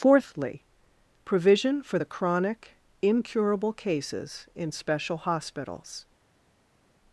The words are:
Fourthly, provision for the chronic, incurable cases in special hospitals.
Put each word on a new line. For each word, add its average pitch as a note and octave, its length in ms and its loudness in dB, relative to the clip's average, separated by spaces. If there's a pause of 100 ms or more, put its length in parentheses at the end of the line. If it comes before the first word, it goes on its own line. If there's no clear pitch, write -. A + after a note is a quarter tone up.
Fourthly, B3+ 600 2 (600)
provision G#3 580 4
for - 160 -2
the D#3+ 80 0
chronic, F#3 720 -2 (240)
incurable G#3 720 2
cases D3 800 -6
in E3 160 -6
special D3+ 460 -4
hospitals. - 880 -8 (1080)